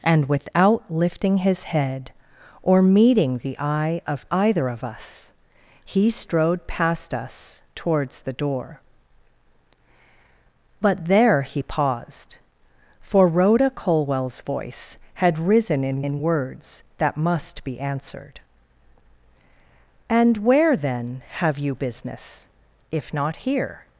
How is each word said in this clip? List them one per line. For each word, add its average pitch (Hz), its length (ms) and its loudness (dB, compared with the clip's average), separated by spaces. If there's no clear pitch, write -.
And, 156 260 2
without 180 600 2
lifting 175 480 0
his 185 260 0
head 135 480 -4
or 185 180 4
meeting 190 580 4
the 135 200 -8
eye 151 480 -2
of 147 240 -6
either 185 360 2
of 120 160 -6
us, - 480 -12
he 202 260 2
strode 170 580 -2
past - 460 -2
us - 480 -10
towards 147 460 -4
the 135 120 -8
door. 139 480 -6
But 185 260 0
there 196 360 6
he - 180 -4
paused, - 760 -4
for 190 260 4
Rhoda 202 420 4
Colwell's 139 720 -2
voice 127 560 -8
had 175 240 2
risen 175 440 2
in 135 220 -2
in 143 200 -4
words 147 640 -4
that 151 200 0
must 165 460 -2
be 127 140 -8
answered. - 600 -8
"And 233 300 4
where, 269 380 4
then, 127 520 -4
have 151 300 -2
you 143 160 -2
business - 720 -8
if - 220 -6
not 151 240 -4
here? 208 500 -4